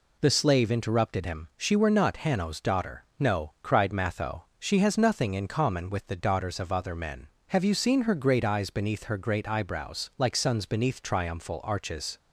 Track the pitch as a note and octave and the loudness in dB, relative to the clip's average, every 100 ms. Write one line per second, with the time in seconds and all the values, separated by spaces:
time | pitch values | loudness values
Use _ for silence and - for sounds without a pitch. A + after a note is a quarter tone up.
0 | _ _ D3 - D3 C3+ G#2+ A#2 A2+ A2+ | _ _ 2 4 4 4 4 2 2 2
1 | A2+ G2 F2+ D#2 E2 _ - G#3 G#3+ G#3 | 2 -2 -4 -8 -10 _ 0 4 4 4
2 | C#3+ - D#3+ A#2 E2 D#2+ - F#2+ D#2 C2 | 2 0 -2 0 -2 -4 -2 -2 -2 -12
3 | _ _ C3+ F2+ D#2 _ - A#2+ G2 G2 | _ _ 0 0 -4 _ 0 2 2 0
4 | F2+ - C2+ - _ _ - G3 G#3 G#3+ | -4 -4 -8 -8 _ _ 0 2 2 4
5 | A3+ - A2 F#2+ G2 - C#3+ F2+ F2+ G2 | 2 2 -2 -2 -4 0 0 0 -4 -6
6 | - F#2 G#2+ F#2+ F2+ - F2+ F#2 F#2 E2+ | -6 -4 0 0 -2 -6 -2 -2 -2 -6
7 | D#2+ C2 - _ _ F#3+ G3 G3 A#3+ C4+ | -8 -10 -16 _ _ 2 2 2 2 2
8 | A3+ E3+ B2+ B2 A2 G#2 G2 - G#2 G#2+ | 2 2 2 2 2 0 -2 -2 -2 -4
9 | - G#2 A2+ G#2+ G#2 A2 F#2 E2 C#2 - | -4 -4 0 -2 0 -4 -4 -6 -6 -10
10 | - - B2 - - A#2 G2 A2 B2+ - | -10 -2 -2 0 0 0 -2 0 0 -2
11 | - G2 E2+ E2 - E2 - G2+ - D#2 | -2 -2 -2 -6 -8 -8 -4 -4 -4 -8
12 | - - _ | -8 -12 _